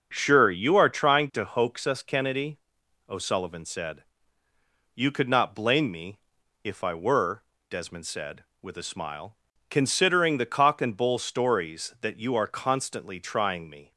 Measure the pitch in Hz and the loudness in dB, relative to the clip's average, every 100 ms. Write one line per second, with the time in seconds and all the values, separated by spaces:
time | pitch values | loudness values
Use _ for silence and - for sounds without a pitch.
0 | _ - - 143 110 90 120 196 151 - | _ -6 4 6 6 4 2 6 4 4
1 | 151 143 143 120 98 123 120 - 147 131 | 4 4 2 -4 -4 0 0 0 -4 -4
2 | - 139 135 135 147 151 _ _ _ _ | -4 -2 -2 -4 -6 -10 _ _ _ _
3 | _ 95 - 98 90 85 80 - 82 76 | _ -10 -2 -2 -2 -10 -10 -8 -8 -10
4 | _ _ _ _ _ _ _ _ _ - | _ _ _ _ _ _ _ _ _ -2
5 | 135 139 123 127 104 104 110 143 139 85 | -2 0 2 2 2 -2 2 2 2 -4
6 | 87 104 _ _ _ _ 107 92 92 82 | -12 -16 _ _ _ _ -8 -4 -6 -2
7 | 98 135 90 107 _ _ _ 90 82 87 | 2 2 2 -4 _ _ _ -10 -8 -12
8 | 82 90 73 76 _ _ 95 87 - 92 | -10 -8 -10 -12 _ _ -14 -10 -10 -8
9 | 78 73 92 _ _ _ _ 147 131 - | -8 -10 -14 _ _ _ _ 0 2 2
10 | 185 180 165 143 120 - 143 143 127 98 | 4 4 2 0 -2 4 4 4 -4 0
11 | 123 123 - - 123 107 80 80 - _ | 0 0 -2 0 2 2 0 -10 -14 _
12 | 107 101 117 120 104 - 131 131 - 110 | -8 -4 -2 0 -2 -2 0 0 -2 -10
13 | - 92 - 117 101 87 82 73 71 | -12 -12 -4 0 0 -2 -10 -16 -20